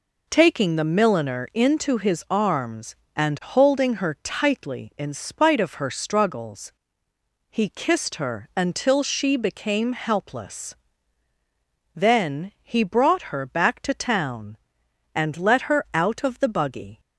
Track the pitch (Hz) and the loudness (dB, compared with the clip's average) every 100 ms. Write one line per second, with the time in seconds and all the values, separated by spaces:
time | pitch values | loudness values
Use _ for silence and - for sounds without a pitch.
0 | _ _ _ - 339 - 185 160 156 175 | _ _ _ 4 4 4 0 0 2 4
1 | 226 190 139 123 127 - 254 302 - 233 | 4 4 0 -4 -6 0 2 2 0 0
2 | 202 175 - 196 208 151 120 110 110 - | 0 -2 -2 0 2 0 -2 -10 -14 -20
3 | _ - 151 147 - 254 285 269 254 214 | _ -2 -2 -2 0 6 6 6 0 0
4 | 180 147 - - 294 269 147 120 110 - | -2 -4 -8 0 0 0 -6 -10 -10 -8
5 | 147 143 - - 320 285 180 - 139 - | -8 -6 -12 2 4 4 0 -2 -6 -6
6 | - 208 202 120 113 101 - _ _ _ | -2 0 0 -2 -12 -14 -20 _ _ _
7 | _ _ _ _ _ - 208 - - 330 | _ _ _ _ _ -4 -4 -2 0 0
8 | - - 135 110 110 - 180 - 269 277 | -2 -6 -6 -6 -6 -2 -2 0 2 2
9 | 269 - 277 277 208 - 214 208 233 240 | 0 -2 0 0 -2 -4 -4 -2 -2 -4
10 | - 208 - 120 92 - - - _ _ | -2 -2 -2 -12 -12 -14 -16 -18 _ _
11 | _ _ _ _ _ _ _ _ _ 160 | _ _ _ _ _ _ _ _ _ 0
12 | 202 240 165 139 185 _ _ 233 202 226 | 2 4 0 -4 -8 _ _ -2 0 2
13 | 285 370 - 139 131 170 190 - - 269 | 2 2 -2 -8 -6 0 0 0 -6 -4
14 | - 214 139 120 104 110 _ _ _ _ | -2 0 -2 -6 -12 -18 _ _ _ _
15 | _ 156 156 165 190 254 - 294 - 165 | _ -4 -4 0 2 2 2 -2 0 0
16 | 180 226 269 240 262 196 143 117 98 107 | 0 0 -4 -2 -2 0 -2 -4 -14 -18
17 | _ | _